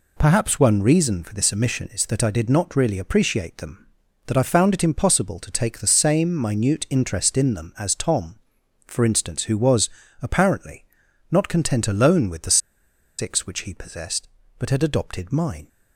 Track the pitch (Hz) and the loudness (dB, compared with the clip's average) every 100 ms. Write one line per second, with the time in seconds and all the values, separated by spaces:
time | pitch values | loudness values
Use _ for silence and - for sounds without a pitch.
0 | _ _ 151 196 - - 131 104 101 180 | _ _ 4 4 0 2 4 4 4 4
1 | 139 90 82 101 - 101 123 - - - | 2 -4 -6 -4 -2 0 -2 -2 -10 -8
2 | - 113 113 110 110 143 175 139 123 95 | -4 0 0 0 2 2 2 0 0 -2
3 | 92 208 - 110 82 - 80 - - _ | 0 2 2 -2 -6 -12 -14 -14 -20 _
4 | _ _ - 120 127 170 196 190 165 143 | _ _ -2 -2 2 4 4 2 0 2
5 | 196 - 92 87 - - 117 - 101 - | 2 2 -2 -8 -8 -4 -4 -2 0 2
6 | 151 156 170 170 110 104 123 156 - 131 | 2 2 0 0 -2 0 0 0 0 0
7 | 123 92 - 131 135 92 80 - 101 - | 0 -2 0 2 0 -2 -8 -10 -6 -4
8 | - 147 82 - _ _ _ _ _ - | -2 -2 -4 -14 _ _ _ _ _ 0
9 | 117 104 - 78 - 107 123 120 - - | 2 0 -4 -8 -4 0 2 2 0 -6
10 | _ - 120 - 190 127 - - _ _ | _ -12 -4 0 0 0 -8 -20 _ _
11 | _ _ _ 165 - 170 147 127 107 101 | _ _ _ -2 0 -2 0 0 0 2
12 | 135 180 101 82 - - _ _ _ _ | 4 4 0 -4 0 -2 _ _ _ _
13 | _ - 110 - - 90 - 87 - 87 | _ -10 -6 -6 -8 -10 -10 -12 -14 -12
14 | 80 - - _ _ _ 123 135 156 127 | -8 -8 -10 _ _ _ -4 0 0 -2
15 | - - 87 143 165 78 73 _ _ | -4 -10 -4 -2 -2 -6 -14 _ _